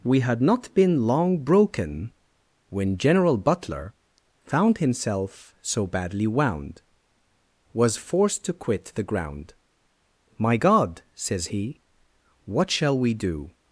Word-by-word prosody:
We 130 Hz, +2 st, +4 dB
had 125 Hz, -1 st, 0 dB
not 240 Hz, -, +2 dB
been 180 Hz, -, +4 dB
long 170 Hz, +8 st, +2 dB
broken 140 Hz, -, +1 dB, 0.6 s
when 95 Hz, 0 st, -2 dB
General 165 Hz, -, +4 dB
Butler 95 Hz, -, -2 dB, 0.5 s
found 220 Hz, +4 st, +3 dB
Himself 110 Hz, -, -3 dB
so 100 Hz, -, -2 dB
badly 95 Hz, +4 st, -3 dB
wound, 110 Hz, -, -2 dB, 0.9 s
was 115 Hz, -1 st, +2 dB
forced 205 Hz, +6 st, 0 dB
to 180 Hz, -, -2 dB
quit 175 Hz, -, -5 dB
the 110 Hz, -, -3 dB
ground; 75 Hz, -9 st, -7 dB, 0.8 s
"My 115 Hz, +1 st, +2 dB
God!" 180 Hz, -, +3 dB
says 90 Hz, -4 st, -4 dB
he, 105 Hz, -, -6 dB, 0.7 s
"what 175 Hz, -, 0 dB
shall 145 Hz, -7 st, +2 dB
we 120 Hz, -2 st, +1 dB
do? 90 Hz, -10 st, -6 dB
120 Hz, 120 wpm, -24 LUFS, -, 0.9 s, We